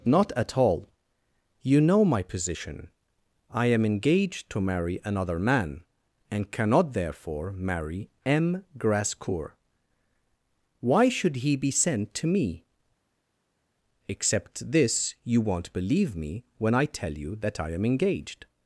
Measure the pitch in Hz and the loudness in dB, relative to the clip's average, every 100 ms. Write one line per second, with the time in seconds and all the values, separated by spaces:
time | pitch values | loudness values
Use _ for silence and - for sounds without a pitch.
0 | 120 156 208 - 107 131 120 85 - _ | 4 4 4 -2 -2 2 2 2 -4 _
1 | _ _ _ _ _ _ 131 143 156 202 | _ _ _ _ _ _ 2 4 6 4
2 | 202 113 90 95 90 80 - - 85 _ | 4 2 -2 -6 -6 -6 -8 -12 -16 _
3 | _ _ _ _ _ 113 120 113 110 104 | _ _ _ _ _ 0 2 4 2 2
4 | 139 170 95 - - 107 92 92 87 95 | 2 2 0 -6 -8 -2 0 0 -2 -4
5 | 104 98 90 85 104 135 82 71 _ _ | -4 -2 -2 -2 0 0 -2 -8 _ _
6 | _ _ _ 104 101 - 107 139 165 113 | _ _ _ -6 -4 -2 2 2 2 -2
7 | 85 76 - 76 90 98 92 87 78 90 | -4 -6 -10 -8 -8 -6 -4 -4 -4 -8
8 | - _ 127 147 170 180 - 127 110 104 | -12 _ -2 0 0 -4 -10 -4 0 0
9 | 104 - - 90 73 _ _ _ _ _ | -2 -6 -6 -6 -8 _ _ _ _ _
10 | _ _ _ _ _ _ _ _ 120 170 | _ _ _ _ _ _ _ _ 2 4
11 | 254 247 185 131 143 139 139 - 180 117 | 4 2 -2 0 0 0 0 0 0 0
12 | 104 - 165 196 110 82 _ _ _ _ | -4 -4 0 0 0 -4 _ _ _ _
13 | _ _ _ _ _ _ _ _ _ _ | _ _ _ _ _ _ _ _ _ _
14 | - 101 - 104 - - - 160 120 - | -10 -4 0 0 -4 -12 0 4 4 2
15 | - - 123 117 107 90 90 95 92 160 | -4 -8 0 2 2 -2 -4 -6 0 0
16 | 185 87 76 104 _ _ 110 120 147 - | 0 -2 -6 -8 _ _ 0 2 0 -4
17 | 87 76 76 107 104 - 80 85 113 131 | -6 -6 -8 -6 -6 -4 -6 -2 0 0
18 | 196 156 73 - - _ | 0 -2 -8 -18 -20 _